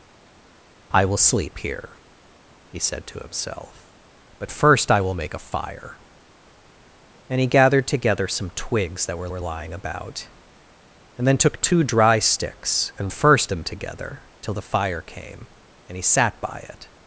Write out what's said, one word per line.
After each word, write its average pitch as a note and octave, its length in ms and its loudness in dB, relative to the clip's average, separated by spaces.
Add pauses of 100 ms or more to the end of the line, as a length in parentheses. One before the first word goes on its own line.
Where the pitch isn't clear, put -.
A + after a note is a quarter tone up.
(920)
'I F#2+ 120 6
will G2 120 -2
sleep - 420 0
here,' - 380 -10 (680)
he F2 120 -12
said - 280 -6
to - 120 -14
himself, - 680 -12 (500)
'but - 140 -10
first D3 400 4
I G#2 100 4
will F#2 120 -2
make D2+ 200 -6
a - 60 -10
fire,' - 580 -10 (1300)
And B2+ 100 0
he C3 80 2
gathered C3+ 400 6
together G#2 400 0
some F#2 240 -6
twigs F#2 540 -2
that F2 120 -6
were F2 120 -8
were F2+ 120 -8
lying D#2+ 340 -8
about, F2+ 540 -10 (920)
and B2 80 0
then C3+ 120 4
took - 220 4
two F3 220 4
dry A2+ 380 6
sticks - 800 -2
and G2 140 -4
first - 400 4
them E2+ 160 -4
together E2+ 580 -10 (200)
till G#2 120 -6
the G2 80 -6
fire F#2+ 400 -2
came, - 460 -16 (400)
and F#2 80 -10
he F#2 60 -8
sat - 380 2
by - 280 -10
it. - 200 -18 (200)